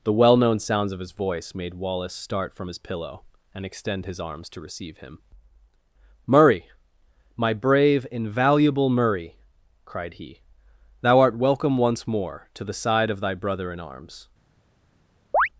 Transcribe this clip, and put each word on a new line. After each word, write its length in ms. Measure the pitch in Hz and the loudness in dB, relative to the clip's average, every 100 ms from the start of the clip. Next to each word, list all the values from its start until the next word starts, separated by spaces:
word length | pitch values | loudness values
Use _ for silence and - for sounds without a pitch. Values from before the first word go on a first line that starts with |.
The 100 | - | 0
well 220 | 107 120 | 6 8
known 220 | 123 120 110 | 8 6 2
sounds 340 | - 104 101 | 0 -2 -2
of 80 | 95 | -4
his 120 | 90 | -10
voice 420 | - 95 85 - | -6 -4 -4 -8
made 220 | 95 87 | -10 -10
Wallace 400 | 90 92 92 90 | -8 -6 -6 -8
start 400 | - - 101 92 | -10 -6 -4 -6
from 140 | - 92 | -8 -12
his 120 | 87 | -12
pillow, 440 | - 87 78 85 - _ _ | -10 -8 -8 -12 -20 _ _
and 100 | 101 | -12
extend 400 | 95 - - 98 | -12 -10 -8 -6
his 140 | 87 85 | -8 -8
arms 280 | 82 78 82 | -8 -10 -14
to 100 | - | -16
receive 380 | 78 - 87 78 | -14 -14 -14 -16
him. 220 | 65 80 _ - _ _ _ _ _ _ _ _ - | -18 -20 _ -20 _ _ _ _ _ _ _ _ 4
"Murray! 400 | 135 151 95 - _ _ _ _ _ _ | 6 6 4 -4 _ _ _ _ _ _
My 200 | - 113 | -4 -2
brave, 500 | 110 127 139 147 143 120 | 0 2 4 4 2 -2
invaluable 800 | 120 110 107 135 147 151 139 135 | -8 -4 0 2 4 4 2 0
Murray!" 480 | 123 117 95 82 - _ _ _ _ - | 2 2 0 -6 -18 _ _ _ _ -12
cried 280 | 95 87 | -10 -10
he, 260 | - 71 - _ - _ _ - _ | -12 -18 -20 _ -20 _ _ -20 _
"thou 180 | 120 127 | 4 6
art 200 | 131 117 | 6 2
welcome 400 | 131 135 147 131 | 0 0 0 2
once 280 | 120 113 - | 2 0 -4
more 440 | 110 87 73 - | -4 -4 -10 -18
to 100 | - | -12
the 140 | 101 101 | -10 -6
side 320 | 120 110 110 | 0 0 0
of 120 | 98 | -2
thy 120 | 101 | -4
brother 400 | 92 101 95 90 | -4 -6 -4 -6
in 80 | 87 | -10
arms. 480 | 80 65 80 - - _ _ _ _ _ _ _ _ _ _ 740 - | -12 -16 -18 -20 -20 _ _ _ _ _ _ _ _ _ _ 0 0